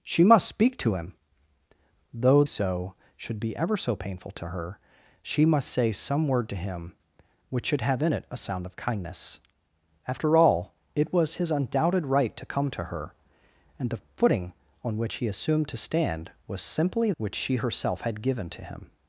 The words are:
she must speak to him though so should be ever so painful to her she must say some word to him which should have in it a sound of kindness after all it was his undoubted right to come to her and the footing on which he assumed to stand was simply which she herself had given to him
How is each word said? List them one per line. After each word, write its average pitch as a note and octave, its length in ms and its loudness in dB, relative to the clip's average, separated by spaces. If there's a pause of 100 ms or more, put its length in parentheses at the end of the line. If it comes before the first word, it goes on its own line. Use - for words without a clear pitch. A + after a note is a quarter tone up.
she - 200 2
must G#3 240 6
speak B3+ 320 0
to G#2 160 0
him E2+ 180 -8 (1000)
though B2+ 320 6
so F#2 500 -2 (220)
should G#2+ 240 -8
be A2+ 160 -4
ever G3 200 -2
so G#2+ 200 -2
painful - 360 -8
to - 160 -8
her F2 300 -6 (440)
she - 220 2
must D#3 260 4
say A#2 220 2
some D3 360 0
word B2 220 0
to G2 60 -4
him F2 380 -6 (560)
which B2 160 -2
should C3 160 0
have B2+ 200 0
in D#3+ 100 2
it F#2+ 180 -2
a C3+ 60 -6
sound F#2 300 -2
of - 80 -12
kindness - 640 -4 (680)
after D#3 280 2
all G#2 380 6 (220)
it D3+ 160 0
was E3+ 240 2
his E3 160 -2
undoubted D3 540 0
right C3+ 300 2
to - 80 -10
come C#3 260 -2
to E2+ 140 -6
her D#2 300 -8 (640)
and B2 120 -2
the G#2 100 -4 (160)
footing G#2 380 2 (280)
on A2 160 -4
which A2+ 180 -2
he A#2 120 -2
assumed D#3 400 0
to - 80 -8
stand F2 560 -2 (160)
was G2+ 120 -4
simply F#3+ 580 2
which G#2 180 -4
she - 200 -2
herself A2 460 -2
had G#2+ 200 -4
given A#2+ 280 -2
to - 140 -12
him - 260 -12 (180)